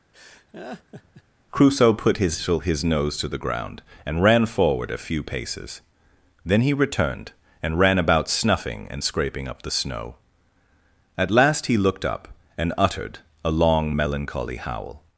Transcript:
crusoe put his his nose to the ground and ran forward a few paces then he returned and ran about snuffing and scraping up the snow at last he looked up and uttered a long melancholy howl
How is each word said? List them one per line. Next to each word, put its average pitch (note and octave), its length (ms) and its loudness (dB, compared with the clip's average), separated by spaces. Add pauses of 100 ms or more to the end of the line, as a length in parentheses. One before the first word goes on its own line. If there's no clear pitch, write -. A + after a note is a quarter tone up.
(1500)
crusoe C3+ 420 6
put G#2+ 240 2
his F2+ 280 -2 (180)
his D#2+ 200 -2
nose D2+ 340 0
to - 100 -6
the D2 100 -6
ground A#1 440 -8 (240)
and D#2+ 160 -2
ran A2+ 240 6
forward C2+ 440 0
a A1+ 80 -6
few D2+ 260 -4
paces - 560 -10 (680)
then G2+ 160 4
he C#3+ 120 2
returned D#2 580 -2 (300)
and D#2+ 160 -2
ran F#2+ 200 6
about D#2+ 320 2
snuffing B1 600 -2
and C#2 120 -8
scraping C2+ 460 -4
up - 160 -12
the - 60 -8
snow A#1 460 -6 (1040)
at F2+ 120 0
last C3+ 360 4
he B2 100 2
looked F#2+ 300 0
up G#1+ 220 -6 (280)
and E2 220 -2
uttered C#2+ 400 -2 (260)
a E2 60 2
long D#2+ 460 2
melancholy C#2+ 640 -4
howl A1 460 -10 (160)